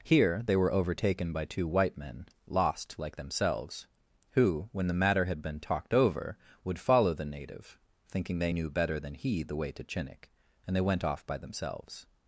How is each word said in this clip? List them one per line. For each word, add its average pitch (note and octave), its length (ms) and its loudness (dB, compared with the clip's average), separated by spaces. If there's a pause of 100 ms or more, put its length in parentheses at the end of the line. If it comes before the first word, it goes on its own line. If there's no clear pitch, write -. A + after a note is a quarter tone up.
Here G#2+ 420 4
they G#2 100 2
were F#2 160 4
overtaken F2+ 640 0
by D#2 120 -2
two F2 220 -2
white F#2 300 2
men, C#2+ 300 -10 (200)
lost - 520 0
like D2+ 160 -6
themselves, C#2+ 720 -4 (440)
who, G2 400 2
when F#2+ 160 0
the F2 60 0
matter F#2+ 320 4
had E2+ 160 -2
been D2+ 180 -6
talked - 340 -4
over, A#2 440 2 (260)
would F#2 160 -4
follow A#2 340 4
the D2+ 120 -4
native, - 540 -12 (280)
thinking F2+ 320 -4
they E2+ 140 0
knew D#2+ 200 -2
better D#2+ 280 0
than C#2+ 160 -8
he G2 280 -4
the D2 140 -6
way D2 160 -4
to - 120 -12
Chinik, - 460 -10 (360)
and F#2 80 -2
they F#2+ 60 2
went F#2 240 0
off D2 220 -4
by D2 120 -6
themselves. - 680 -10 (200)